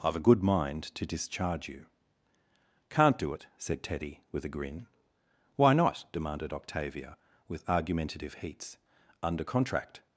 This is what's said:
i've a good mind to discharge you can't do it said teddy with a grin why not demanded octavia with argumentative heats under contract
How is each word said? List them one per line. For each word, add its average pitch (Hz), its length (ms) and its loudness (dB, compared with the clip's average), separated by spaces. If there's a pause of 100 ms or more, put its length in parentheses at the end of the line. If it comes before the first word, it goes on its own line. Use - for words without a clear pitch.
i've 80 120 2
a 82 40 -2
good 110 220 8
mind 80 420 2 (120)
to - 100 -4
discharge 85 640 -4
you 69 160 -14 (1040)
can't 151 280 6
do 71 160 -4
it - 180 -10 (100)
said - 240 -4
teddy 73 480 -8
with 76 140 -4
a 78 40 -8
grin 71 380 -8 (680)
why 139 160 8
not 156 400 2
demanded 76 400 -4
octavia 73 640 -8 (320)
with 82 200 -8
argumentative 80 680 0
heats - 440 -12 (440)
under 85 200 -2
contract - 600 -2 (140)